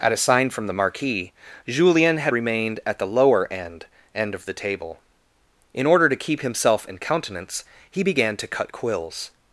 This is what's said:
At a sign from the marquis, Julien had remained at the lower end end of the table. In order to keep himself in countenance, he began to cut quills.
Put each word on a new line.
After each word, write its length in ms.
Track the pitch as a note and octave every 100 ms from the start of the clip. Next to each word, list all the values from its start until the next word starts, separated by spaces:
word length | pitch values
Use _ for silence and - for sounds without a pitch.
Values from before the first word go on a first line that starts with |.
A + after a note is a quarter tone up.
At 100 | A2+
a 60 | A2
sign 320 | - B2+ C3
from 160 | A#2+
the 80 | G#2
marquis, 580 | F#2+ F#2+ - C#3 G#2 F2+ _ - - -
Julien 500 | B2 F3+ E3 E3 D#3+
had 180 | C#3+
remained 500 | A#2+ A#2 A2+ A2 A2
at 140 | A2 G#2
the 80 | G2
lower 440 | A#2 C3+ G#2+ F#2
end 360 | F#2 E2+ E2 - _ _
end 200 | G#2+ G#2+
of 100 | F#2+
the 80 | -
table. 480 | F#2 G#2 F#2+ E2 E2 _ _ _ _ _ _ _
In 140 | A#2+ C#3
order 240 | F3 D#3+
to 60 | C3
keep 260 | - D3
himself 440 | C3 A2+ B2 G#2+ -
in 120 | F#2
countenance, 640 | - D#3+ - F2+ F#2 - - - _
he 120 | F#3+
began 340 | F#3+ C#3+ A2 G#2
to 100 | -
cut 280 | - -
quills. 580 | - A#2+ G2 E2 - - _ _